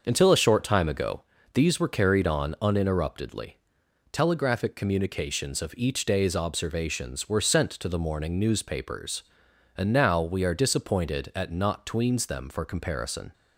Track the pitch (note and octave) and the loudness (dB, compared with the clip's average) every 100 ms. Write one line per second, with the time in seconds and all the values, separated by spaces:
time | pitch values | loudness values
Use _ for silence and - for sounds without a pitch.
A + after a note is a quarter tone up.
0 | - B2 F#3+ F3 - G#2+ - G2+ E2 C#2 | -2 6 6 8 6 4 4 2 2 0
1 | A1 G1+ _ _ _ - E3 D#3+ E3+ - | -4 -6 _ _ _ 2 2 2 -2 2
2 | F#2+ G2 F2 D2+ D2 - G#2 G2+ G2 F#2 | 4 4 2 0 -2 -2 0 2 2 0
3 | D2+ - C2 G#1 A1+ - _ _ _ _ | -2 -6 -10 -10 -12 -16 _ _ _ _
4 | _ - E3 E3 C3+ A#2+ A2+ - G2+ G2 | _ -2 0 0 0 0 -2 -2 -2 0
5 | F#2+ - D2 - C#2+ C#2+ E2 - B2 - | 0 -4 -6 -6 -6 -6 -8 -2 -2 -2
6 | - G2 G2 F2 E2+ - E2 E2+ D#2+ - | 0 2 2 0 -2 -4 -4 -4 -4 -6
7 | B1+ C2 - G#2+ - E3 C3+ - F2+ E2+ | -8 -10 -2 0 2 2 0 -4 -4 -2
8 | D#2+ D2+ D#2 F2 A2 G#2+ - C#2+ - A1+ | -2 -2 -2 0 0 0 -2 -8 -6 -10
9 | - - _ _ _ _ _ - G2 B2+ | -8 -10 _ _ _ _ _ -4 0 4
10 | B2 F2 E2 F#2+ F2+ E2+ F2 - - F#2+ | 4 2 0 0 0 2 0 0 0 0
11 | E2+ C#2+ - F#2+ F#2 E2+ G2+ - - A2+ | 0 -4 -4 -8 -6 -2 -2 -2 -4 -2
12 | A#2+ B2 - C2+ C#2 - D#2+ F2 F2 C#2 | 0 0 -2 -6 -6 -8 -6 -6 -6 -6
13 | A#1 - G1+ _ _ | -6 -8 -12 _ _